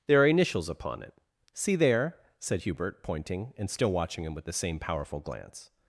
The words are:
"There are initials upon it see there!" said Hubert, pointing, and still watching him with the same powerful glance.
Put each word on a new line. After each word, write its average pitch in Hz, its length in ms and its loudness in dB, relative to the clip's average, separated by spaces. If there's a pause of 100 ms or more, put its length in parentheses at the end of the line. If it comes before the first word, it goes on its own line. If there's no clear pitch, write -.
"There 143 140 8
are 143 60 8
initials 156 420 2
upon 67 340 -8
it - 100 -18 (400)
see - 220 0
there!" 143 420 4 (220)
said 92 220 -2
Hubert, 87 420 -4
pointing, 92 540 -6
and 101 120 -4
still 110 220 0
watching 85 320 -2
him 80 100 -6
with 76 120 -10
the 82 80 -6
same 82 260 -4
powerful 76 400 -6
glance. - 520 -12 (160)